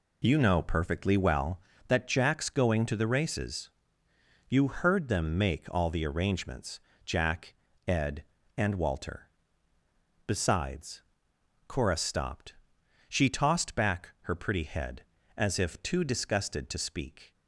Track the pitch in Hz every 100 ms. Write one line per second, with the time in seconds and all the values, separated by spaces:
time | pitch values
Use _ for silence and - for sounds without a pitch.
0 | _ _ 107 151 113 87 - 82 85 85
1 | 95 98 92 73 71 92 _ _ - 127
2 | - 135 127 - - - 120 110 113 104
3 | 110 131 156 - 60 - - _ _ _
4 | _ _ _ _ _ 131 139 - 175 196
5 | 135 92 80 85 104 73 - 87 85 85
6 | 78 76 98 90 - 65 - - _ _
7 | - 87 80 85 - _ _ _ - 87
8 | 73 73 - _ _ - 104 98 78 67
9 | - - - _ _ _ _ _ _ _
10 | _ _ - 101 - 95 67 67 - -
11 | _ _ _ _ _ _ _ - 107 80
12 | - - 65 69 - - _ _ _ _
13 | _ - 131 - 143 170 - - 104 101
14 | - _ - 87 - 95 76 82 64 62
15 | _ _ _ - 104 92 87 - - 180
16 | 160 127 - 104 - 78 67 - - 90
17 | 67 - - _